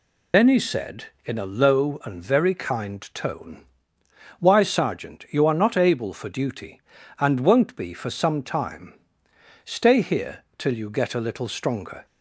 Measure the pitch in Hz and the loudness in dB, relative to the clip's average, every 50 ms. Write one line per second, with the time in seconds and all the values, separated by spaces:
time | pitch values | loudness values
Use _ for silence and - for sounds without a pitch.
0 | _ _ _ _ _ _ - 196 233 254 269 226 - - - - - - - 110 | _ _ _ _ _ _ 4 6 6 6 6 4 0 0 -6 -6 -6 -6 -12 -14
1 | - - _ _ _ - 117 113 98 95 98 113 139 139 135 135 143 147 143 151 | -18 -18 _ _ _ -8 -6 -6 -6 -6 0 4 4 4 6 4 2 0 -4 -8
2 | - 120 98 87 85 101 135 147 165 185 185 - - - 131 113 104 101 101 101 | -10 -12 -12 -12 -4 0 0 2 2 0 -2 -4 -4 -4 -4 -4 -4 -6 -8 -10
3 | - - _ - - 131 80 67 - 80 78 - - _ _ _ _ _ _ _ | -12 -14 _ -6 -6 -6 -6 -6 -14 -18 -18 -20 -20 _ _ _ _ _ _ _
4 | _ _ _ _ - - - _ 170 180 196 214 196 - - - 147 117 92 - | _ _ _ _ -20 -20 -12 _ 4 6 6 6 4 2 0 0 0 -2 -4 -8
5 | - 78 76 _ - _ - 147 147 156 156 160 196 233 - 185 180 180 170 123 | -12 -16 -16 _ -16 _ 0 2 2 2 4 2 0 0 2 2 2 2 2 0
6 | 117 98 90 - - 104 - 127 135 139 - - 98 95 - _ _ _ _ - | -2 -8 -8 -10 -12 -10 -6 -4 -4 -4 -6 -10 -16 -18 -18 _ _ _ _ -20
7 | - - - - 143 143 143 123 127 165 226 254 226 - - - 92 87 113 - | -20 -20 -4 0 0 2 2 4 4 4 6 6 4 0 -2 -10 -10 -10 -10 -8
8 | - 127 - - - 165 156 147 131 - - 156 120 78 78 - - - - _ | -8 -8 -4 0 0 0 0 -2 -6 -4 -4 -4 -4 -6 -10 -14 -18 -20 -20 _
9 | _ _ _ _ _ _ _ _ _ - - _ _ - - - - 226 262 254 | _ _ _ _ _ _ _ _ _ -20 -20 _ _ -14 -10 2 4 4 6 4
10 | 175 - 165 113 80 65 - - _ _ _ - - 139 123 113 110 104 104 131 | 2 0 -2 -2 -2 -6 -10 -16 _ _ _ -4 -2 -2 -2 -2 -6 -6 -2 -2
11 | 123 - - 120 113 117 - - 123 107 - - - 143 120 104 - - - - | -2 -2 -2 -4 -4 -4 -6 -6 -8 -8 -8 -4 -4 -2 -2 -2 -6 -10 -14 -16
12 | - _ _ _ | -18 _ _ _